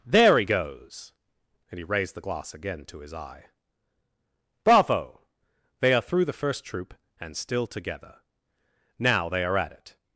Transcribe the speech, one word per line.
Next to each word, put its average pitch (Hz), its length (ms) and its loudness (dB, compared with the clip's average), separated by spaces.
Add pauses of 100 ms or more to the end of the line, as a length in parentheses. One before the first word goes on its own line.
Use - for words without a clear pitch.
"There 185 320 6
he 107 80 2
goes!" 78 680 -4 (580)
and 92 60 -12
he 85 60 -10
raised 95 320 -4
the 87 60 -12
glass 85 360 -8
again 80 320 -10
to 80 120 -18
his 73 140 -16
eye. 69 340 -14 (1160)
"Bravo! 123 580 4 (580)
They 131 140 4
are 120 80 4
through 180 240 0
the 147 80 -4
first - 320 -4
troop, - 280 -10 (260)
and 80 180 -12
still 123 300 -4
together. 87 500 -12 (840)
Now 110 300 2
they 90 140 -2
are 92 140 0
at 82 160 -2
it. - 240 -20 (200)